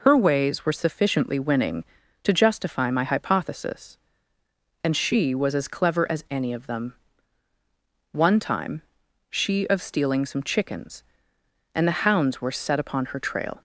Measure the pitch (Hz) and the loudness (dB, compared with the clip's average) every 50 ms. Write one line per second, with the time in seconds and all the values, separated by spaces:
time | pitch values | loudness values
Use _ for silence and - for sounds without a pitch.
0 | - 269 294 269 202 170 143 139 139 139 139 - - 156 151 - - 160 - - | 8 8 6 8 6 6 4 4 2 0 -2 -2 -2 -2 -2 0 -2 -2 2 2
1 | 202 208 - 156 - - - 139 135 151 143 131 113 82 82 82 - _ _ _ | 0 2 2 0 0 0 -2 -2 0 2 2 2 2 0 -2 -6 -8 _ _ _
2 | _ _ _ _ _ - 185 - 220 220 214 - - 175 - - 127 123 127 127 | _ _ _ _ _ 0 4 6 4 4 4 0 -8 -6 -2 -2 -2 0 0 -2
3 | 127 135 139 139 - - 190 190 - - 143 - - - - - - - - _ | 0 -2 -2 -4 0 0 0 0 0 -4 -10 -6 -8 -8 -8 -8 -14 -20 -20 _
4 | _ _ _ _ _ _ _ _ _ _ _ _ _ _ _ _ - 160 160 - | _ _ _ _ _ _ _ _ _ _ _ _ _ _ _ _ -2 -2 -2 0
5 | - - - 233 170 131 127 131 139 139 135 143 139 - - - 185 170 165 170 | -2 0 0 2 2 0 0 0 0 0 0 -2 -4 -4 -2 0 0 2 2 0
6 | 165 - 165 151 - _ 139 135 131 123 120 117 120 - 120 113 117 123 - _ | 0 0 -2 -6 -4 _ -6 -4 -4 -4 -4 -6 -6 -6 -6 -6 -6 -8 -10 _
7 | _ _ _ _ _ _ _ _ _ _ _ _ _ _ _ _ _ _ _ _ | _ _ _ _ _ _ _ _ _ _ _ _ _ _ _ _ _ _ _ _
8 | _ _ - 151 160 180 202 220 - - 120 82 78 - - 156 _ _ _ _ | _ _ 0 2 4 4 4 2 2 0 -4 -4 -4 -6 -8 -10 _ _ _ _
9 | _ _ _ _ _ _ - - - - 196 196 196 - 196 185 - - - 151 | _ _ _ _ _ _ -6 -6 -2 -2 -2 -2 0 0 -2 -2 -2 -6 -2 -2
10 | 143 135 135 135 139 - - 139 139 - - 220 - - 104 85 - - - - | 0 2 2 0 -2 -2 -4 -6 -6 -2 -2 -2 -2 -2 -8 -10 -10 -14 -18 -20
11 | _ _ _ _ _ _ _ _ _ _ _ _ _ _ _ - 165 170 170 - | _ _ _ _ _ _ _ _ _ _ _ _ _ _ _ 0 0 0 0 0
12 | - 208 208 185 147 135 123 - 127 127 - - - - 147 143 147 - - 135 | 0 2 2 2 2 0 -2 -2 -6 -6 -6 -6 -2 -2 -2 -2 -2 -2 -4 -4
13 | 131 - - 135 - - - - - - - - | -4 -4 -6 -8 -8 -4 -4 -4 -6 -6 -8 -10